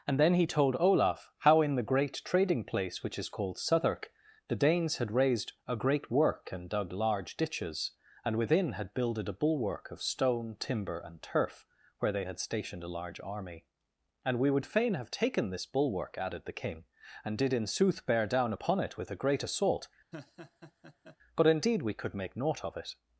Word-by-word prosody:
And 140 0 +1
then 160 +4 +7
he 175 -1 +4
told 145 -5 +3
Olaf 190 +3 +4
how, 155 +1 +8
"in 145 -2 +2
the 125 - +1
great 135 +4 +1
trading 180 - +3
place 95 -3 -3
which - - -5
is - - -4
called 95 -3 -5
Southwark," 165 0 +1 0.4
the - - -1
Danes 160 +2 +3
had 120 -5 -2
raised 125 -2 +2
"a 125 - -1
great 135 +5 0
work 145 +6 +2
and 90 -1 -9
dug 105 -4 -2
large 100 0 -1
ditches, 155 - -2 0.3
and 115 -2 0
within 155 +8 +3
had 105 +1 -7
builded 115 -4 -1
a 100 - -6
bulwark 150 -8 -1
of - - -12
stone, 120 -4 0
timber, 100 -8 -3
and 85 -1 -15
turf, - - -2 0.3
where - - +1
they 100 -1 -2
had 90 -1 -8
stationed 105 -5 -4
a 85 0 -7
large 85 0 -7
army. 95 -5 -9 0.6
"And 125 -2 +1
we 135 +2 +4
would 140 -1 +2
fain 220 -1 +2
have 120 -7 -8
taken 230 - 0
this 90 - -5
bulwark," 135 0 -1
added - - -5
the - - -8
king, 80 +1 -7 0.4
"and 105 0 -4
did 135 +1 +2
in 115 -4 0
sooth 185 - +2
bear 115 -1 +3
down 125 0 +1
upon 100 - 0
it - - -4
with - - -7
a - - -7
great 140 0 +1
assault; - - 0 1.4
but 165 - +5
indeed 185 +9 +4
we 105 -2 -2
could - - -7
make 95 -2 -6
naught - - -1
of - - -7
it." - - -8
125 Hz, 195 wpm, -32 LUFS, 100-150 Hz, 1.4 s, how